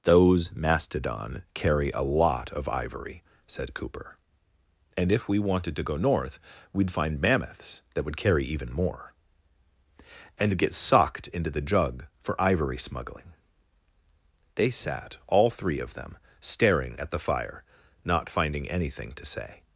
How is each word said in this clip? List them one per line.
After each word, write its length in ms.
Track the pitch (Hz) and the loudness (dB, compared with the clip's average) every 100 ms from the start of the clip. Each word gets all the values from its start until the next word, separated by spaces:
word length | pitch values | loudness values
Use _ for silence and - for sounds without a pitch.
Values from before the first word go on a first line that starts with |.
"Those 480 | 85 87 90 90 82 | 8 8 8 6 2
mastodon 880 | - 78 80 - 73 65 52 53 - - | -2 0 0 0 -2 -4 -6 -8 -10 -10
carry 360 | - 82 73 69 | -2 2 2 0
a 120 | - | -2
lot 500 | 69 76 82 62 - | 0 2 2 2 -6
of 160 | - 67 | -6 -4
ivory," 540 | 62 60 - - - _ _ - | -4 -6 -10 -12 -14 _ _ -8
said 280 | - 65 | -6 -6
Cooper. 420 | - 64 - - - _ _ _ _ _ _ _ - | -8 -10 -10 -16 -20 _ _ _ _ _ _ _ -2
"And 140 | 90 | 2
if 160 | 107 - | 2 2
we 120 | 101 | 0
wanted 360 | 101 92 87 73 | 2 0 -2 -4
to 60 | |
go 140 | 73 76 | -4 0
north, 420 | 120 104 65 - - - - | 2 2 -2 -10 -20 -20 -6
we'd 220 | 95 95 | 0 0
find 260 | 87 78 73 | 2 0 0
mammoths 640 | 95 127 62 - - - _ | 2 2 0 -8 -8 -8 _
that 80 | - | -4
would 140 | 71 - | -4 0
carry 280 | 107 78 | 2 2
even 260 | 65 76 60 | 2 -4 -4
more..." 420 | 65 90 - - _ _ _ _ _ _ _ _ - - - - - | -2 -2 -4 -16 _ _ _ _ _ _ _ _ -20 -20 -20 -20 -2
"And 200 | 104 90 | 0 2
get 160 | - | 0
socked 540 | - - 123 73 - - | 2 4 4 2 -4 -8
into 220 | 87 80 | -4 -4
the 120 | 73 | -4
jug 420 | 73 98 71 62 - _ | 0 0 0 -4 -16 _
for 200 | - - | -6 0
ivory 360 | 95 90 69 65 | 2 2 0 -2
smuggling?" 560 | - 62 58 58 - - _ _ _ _ _ _ _ _ _ _ _ | -4 -6 -10 -14 -20 -20 _ _ _ _ _ _ _ _ _ _ _
They 160 | - 117 | 0 2
sat, 460 | - - 69 - - - | 2 -2 -4 -10 -16 2
all 220 | 95 117 | 4 4
three 300 | - 95 69 | 2 -2 -2
of 160 | 60 | -4
them, 240 | - - - _ _ | -10 -14 -16 _ _
staring 580 | - - 110 80 64 58 | -4 4 4 4 0 -8
at 120 | 71 | -6
the 80 | 87 | -4
fire, 440 | - 65 53 - _ _ _ _ | -2 -2 -4 -12 _ _ _ _
not 240 | - 85 - | 0 0 0
finding 400 | - 78 73 71 | -2 -2 -2 -4
anything 440 | 90 76 - 57 | -2 -2 -6 -12
to 120 | 64 | -6
say. 380 | - - 50 - _ | -4 -4 -8 -16 _